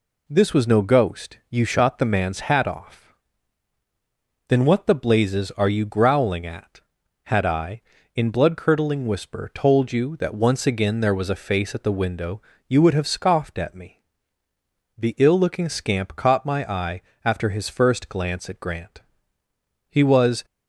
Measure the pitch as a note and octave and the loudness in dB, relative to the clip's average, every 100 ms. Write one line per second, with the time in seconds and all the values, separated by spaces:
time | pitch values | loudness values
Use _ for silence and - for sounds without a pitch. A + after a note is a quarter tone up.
0 | _ _ _ D3 G#3 D3+ A2+ A2 G2 B2+ | _ _ _ 2 4 2 4 2 6 4
1 | G2+ - - - _ A#2+ A2+ - A#2+ - | 4 -4 -20 -20 _ -2 0 2 0 0
2 | A#2+ A#2 F#2 F#2 - C#3+ A2 E2 - - | 0 0 -2 -6 -2 -2 -2 -8 -16 -20
3 | _ _ _ _ _ _ _ _ _ _ | _ _ _ _ _ _ _ _ _ _
4 | _ _ _ _ _ B2 C3 G3 - C#3+ | _ _ _ _ _ 2 4 2 2 0
5 | A#2+ A2+ G2+ G2 F#2+ - G2+ G#2 G#2 G#2 | 2 2 2 -2 -6 -2 0 0 -2 2
6 | A#2+ D3 A#2 F2 E2+ E2+ _ _ _ _ | 2 2 0 -4 -8 -14 _ _ _ _
7 | _ _ - G#2+ F2+ D#2+ D#2+ A2 _ _ | _ _ -4 -2 0 -2 -6 -12 _ _
8 | _ - A#2 A2+ D#3 D#3+ - D3+ D3+ C#3+ | _ -4 -2 2 0 2 0 0 0 -4
9 | A#2+ G2 - - - - C#3 C3+ B2+ A#2+ | -4 -6 -6 -12 -12 -2 2 2 2 -4
10 | B2+ D#3+ - G#2+ A#2 C3 C#3 A2+ G#2 A2+ | -4 -6 -8 0 0 2 -2 0 -2 0
11 | G#2+ F#2+ F#2 F#2+ - G2+ G2+ - G#2+ F#2+ | 0 0 -2 -6 -2 -2 -2 -4 -4 -2
12 | F#2 F2+ E2+ G2+ _ _ _ C3 E3+ D3 | -4 -4 -8 -10 _ _ _ 4 4 2
13 | D3 - F#3 E3 C#3 - E2 F2+ F2+ _ | -4 -4 0 0 -2 -8 -8 -10 -20 _
14 | _ _ _ _ _ _ _ _ _ - | _ _ _ _ _ _ _ _ _ -6
15 | A#2 - C#3 F#3 F3 - E3+ - - F#2+ | -6 2 4 4 0 -2 -6 -6 -4 -4
16 | F#2+ - B2+ C3 D3 C#3+ B2 F#2+ F2 F2+ | -4 -2 0 2 0 -6 -4 -6 -6 -8
17 | _ _ A#2 A2 A2 G2+ - - B2+ A#2+ | _ _ -4 -2 -4 -4 -8 0 0 0
18 | - F#2+ F2+ F2+ - F#2 F2+ E2+ - - | -6 -6 -6 -6 -10 -12 -10 -10 -12 -20
19 | _ _ _ _ _ _ _ _ _ C#3+ | _ _ _ _ _ _ _ _ _ 0
20 | C#3 C3 B2 A#2 - _ | 4 4 4 0 -10 _